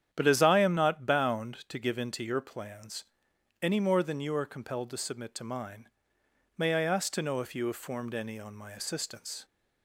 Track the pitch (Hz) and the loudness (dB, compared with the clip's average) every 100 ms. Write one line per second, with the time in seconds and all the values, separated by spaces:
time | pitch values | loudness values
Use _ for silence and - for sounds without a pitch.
0 | _ - 143 135 156 196 196 170 156 156 | _ 4 6 8 8 8 6 4 2 2
1 | 123 143 131 113 113 123 - 131 123 117 | 2 4 4 0 -4 -12 -12 -4 -2 -2
2 | 120 110 113 131 131 123 104 104 107 - | -4 -6 -2 -4 -4 -12 -12 -14 -14 -14
3 | - _ _ _ _ _ 175 208 196 185 | -14 _ _ _ _ _ 0 2 4 4
4 | 160 147 143 151 139 135 113 127 123 127 | 2 -2 -2 -2 -4 -8 -6 -6 -6 -6
5 | - 120 117 - 117 127 101 104 - _ | -6 -8 -10 -10 -8 -6 -8 -12 -20 _
6 | _ _ _ _ _ - 165 160 160 190 | _ _ _ _ _ -2 0 2 2 0
7 | - - 151 131 123 127 120 117 - 123 | 0 -2 -2 -2 -4 -2 -2 -2 -6 -6
8 | 120 113 110 110 104 104 104 101 - 160 | -4 -6 -6 -8 -12 -12 -14 -10 -6 -6
9 | - - - - - _ _ _ | -6 -10 -12 -12 -16 _ _ _